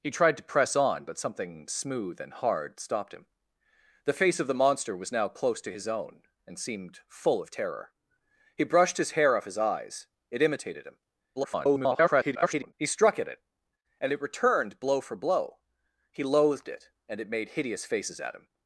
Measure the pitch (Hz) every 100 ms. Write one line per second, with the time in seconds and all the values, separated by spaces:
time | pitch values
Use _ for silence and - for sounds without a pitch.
0 | 147 - 165 147 - 147 127 143 135 78
1 | 71 82 - - 90 80 76 - 139 131
2 | 95 - 69 - 120 87 73 - - 110
3 | 98 87 _ _ _ _ _ _ _ _
4 | - - 190 170 135 127 135 139 - 92
5 | 92 120 101 - 131 110 - 104 104 110
6 | 80 78 _ _ - 90 - 107 90 -
7 | _ - 170 113 82 - 98 60 - _
8 | _ _ _ _ _ - 156 170 180 -
9 | 160 - 147 110 101 95 110 82 53 -
10 | - _ _ 120 151 143 - 73 - _
11 | _ _ _ 135 - 175 143 139 131 131
12 | - 139 139 127 175 151 - _ 151 -
13 | 214 - 104 62 _ _ _ _ _ _
14 | 135 143 143 - 247 202 110 - 131 135
15 | - 104 151 180 - - _ _ _ _
16 | _ - 135 147 151 139 - - _ _
17 | - 107 107 113 104 - 131 98 - 110
18 | - 87 60 - _ _